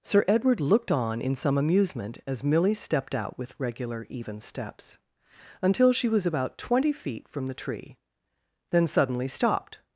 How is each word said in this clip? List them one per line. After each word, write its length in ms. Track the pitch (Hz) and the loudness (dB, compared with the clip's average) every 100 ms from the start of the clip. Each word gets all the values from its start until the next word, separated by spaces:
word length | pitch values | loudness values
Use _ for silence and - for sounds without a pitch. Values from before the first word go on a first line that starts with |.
Sir 220 | - 196 - | 2 2 4
Edward 320 | 220 262 208 | 2 2 2
looked 320 | 143 190 - | 2 2 2
on 300 | 147 113 113 | 0 0 0
in 140 | 131 | -2
some 240 | 135 147 139 | 0 0 2
amusement 580 | 151 185 190 - 101 120 | 2 2 2 -2 -8 -8
as 180 | - 127 | -8 -4
Milly 300 | 143 156 190 | 0 2 2
stepped 400 | 214 - 147 - | 0 -2 -2 0
out 240 | 127 104 - | -6 -6 -8
with 220 | 123 - | -12 -6
regular 480 | 127 117 120 113 113 | -6 -4 -6 -6 -8
even 320 | 127 117 107 | -10 -8 -10
steps 560 | - - 113 - - - _ _ _ - - - | -10 -8 -10 -12 -20 -20 _ _ _ -20 -20 -2
until 320 | 185 196 254 | 0 6 4
she 160 | 247 233 | 4 2
was 160 | 220 | 2
about 320 | 170 151 131 - | 0 -2 -4 -6
twenty 340 | - 247 302 | 0 2 2
feet 360 | 294 139 113 _ | -2 -6 -8 _
from 180 | 143 | -6
the 80 | 131 | -6
tree, 460 | 127 - 113 - - _ _ _ _ _ _ _ | -6 -8 -8 -10 -20 _ _ _ _ _ _ _
then 160 | 175 170 | 2 2
suddenly 400 | - 131 123 131 | 2 2 0 -4
stopped. 540 | - 233 156 - - _ | 0 0 0 -6 -20 _